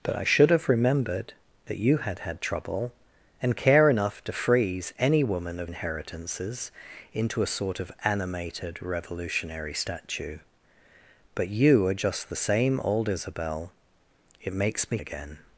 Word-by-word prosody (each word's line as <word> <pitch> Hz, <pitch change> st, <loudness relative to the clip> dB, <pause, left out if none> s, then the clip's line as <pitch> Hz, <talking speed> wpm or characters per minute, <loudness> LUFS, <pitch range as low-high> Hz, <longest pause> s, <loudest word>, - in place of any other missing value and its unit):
But -, -, -2 dB
I -, -, -4 dB
should 145 Hz, -, +7 dB
have 165 Hz, -3 st, +3 dB
remembered 125 Hz, +1 st, +2 dB, 0.3 s
that -, -, -6 dB
you 130 Hz, +9 st, +4 dB
had 110 Hz, -10 st, -5 dB
had -, -, -8 dB
trouble 120 Hz, +1 st, -4 dB, 0.5 s
and 125 Hz, -2 st, 0 dB
care 150 Hz, +3 st, +8 dB
enough 105 Hz, -6 st, 0 dB
to -, -, -4 dB
freeze 95 Hz, -8 st, +1 dB
any 145 Hz, +4 st, +4 dB
woman 90 Hz, -7 st, -3 dB
of 85 Hz, -1 st, -7 dB
inheritances 85 Hz, +5 st, -6 dB, 0.4 s
into 110 Hz, 0 st, -1 dB
a -, -, 0 dB
sort 95 Hz, -2 st, -2 dB
of 95 Hz, -1 st, -7 dB
animated 90 Hz, -4 st, -3 dB
Revolutionary 85 Hz, -3 st, -5 dB
statue. -, -, -5 dB, 1.0 s
But 90 Hz, -, -2 dB
you 115 Hz, -1 st, +6 dB
are 95 Hz, -, +1 dB
just 100 Hz, -, -2 dB
the -, -, -7 dB
same 125 Hz, +6 st, +2 dB
old 110 Hz, +2 st, 0 dB
Isabel. 80 Hz, -2 st, -5 dB, 0.7 s
It 95 Hz, -, -6 dB
makes 100 Hz, +3 st, 0 dB
me -, -, -1 dB
again." 75 Hz, +2 st, -10 dB
100 Hz, 145 wpm, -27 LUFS, 85-120 Hz, 1.0 s, care